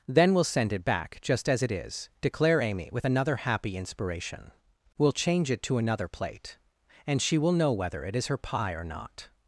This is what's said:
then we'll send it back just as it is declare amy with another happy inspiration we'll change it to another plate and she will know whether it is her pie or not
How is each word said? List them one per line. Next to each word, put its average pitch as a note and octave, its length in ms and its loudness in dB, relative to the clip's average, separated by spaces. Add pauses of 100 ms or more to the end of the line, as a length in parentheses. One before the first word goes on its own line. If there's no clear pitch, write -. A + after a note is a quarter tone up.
then E3 260 6
we'll F3+ 100 6
send A2 300 2
it F#2 100 -2
back F2 380 -2
just - 260 0
as C3 140 2
it B2+ 100 0
is G#2+ 380 -6 (120)
declare D#3+ 400 4
amy G2+ 300 -2
with B2 160 -2
another C3 320 2
happy G#2 400 -2
inspiration F2 720 -6 (460)
we'll D3 160 4
change F3 380 2
it A#2 120 -2
to C3 140 0
another A2 320 0
plate - 500 -10 (480)
and C#3 140 0
she - 180 2
will E3 140 4
know D#3+ 200 4
whether F2+ 320 -4
it G2 100 -6
is B2 120 -2
her C#3 100 -2
pie G#2 360 -4
or E2 120 -8
not - 440 -12 (180)